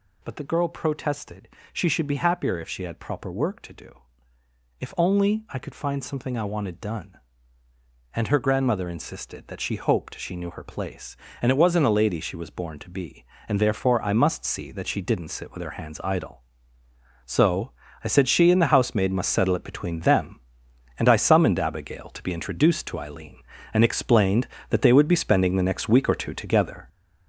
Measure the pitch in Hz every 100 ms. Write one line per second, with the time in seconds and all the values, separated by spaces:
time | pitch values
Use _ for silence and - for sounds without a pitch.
0 | _ _ - - 143 165 170 - 156 151
1 | - 143 - 92 - - - - 170 -
2 | 143 139 175 180 131 85 80 - 90 80
3 | - 95 117 95 165 202 - - 62 -
4 | _ _ _ _ _ _ _ _ - -
5 | 175 202 202 214 - 123 - - 143 139
6 | - 135 131 120 104 107 101 85 104 110
7 | 95 - _ _ _ _ _ _ _ _
8 | _ - 98 139 135 135 131 101 87 104
9 | - - - - - - - 104 - 117
10 | - - - 90 87 - 87 - 92 -
11 | - - - - 120 135 175 170 127 104
12 | 107 85 - 82 80 - 85 78 - 92
13 | 82 - _ - - 101 107 110 127 120
14 | 104 107 151 - - - 71 95 92 107
15 | 92 101 82 - - 87 82 - 78 73
16 | 92 95 - - _ _ _ _ _ _
17 | _ _ - - 101 90 117 _ - -
18 | 110 - 135 - 175 180 147 143 120 104
19 | 95 95 - - 95 90 - - 92 82
20 | 139 131 76 - _ _ _ _ _ -
21 | 120 113 - 165 151 85 80 78 73 76
22 | - - 90 85 - 87 113 - - 80
23 | 76 76 76 - - - - 110 117 -
24 | - 117 95 104 127 - - - 120 131
25 | 151 175 - 98 92 92 92 92 - 123
26 | - - - - 95 107 95 - - _
27 | _ _